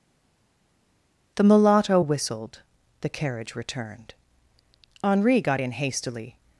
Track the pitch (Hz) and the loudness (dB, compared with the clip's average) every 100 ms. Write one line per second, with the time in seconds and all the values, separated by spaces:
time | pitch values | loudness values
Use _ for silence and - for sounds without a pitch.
0 | _ _ _ _ _ _ _ _ _ _ | _ _ _ _ _ _ _ _ _ _
1 | _ _ _ - 208 214 208 208 208 185 | _ _ _ 2 6 6 6 4 4 2
2 | 151 143 - 110 110 - _ _ _ _ | 2 -2 -4 -8 -10 -16 _ _ _ _
3 | 156 - 143 120 113 120 - 131 110 104 | -10 -6 -6 -6 -10 -12 -10 -10 -12 -14
4 | 110 - _ _ _ _ _ _ _ _ | -20 -20 _ _ _ _ _ _ _ _
5 | 202 196 214 254 151 135 127 113 143 - | 0 2 2 2 0 -4 -4 -6 -6 -4
6 | 131 117 110 _ _ | -8 -10 -14 _ _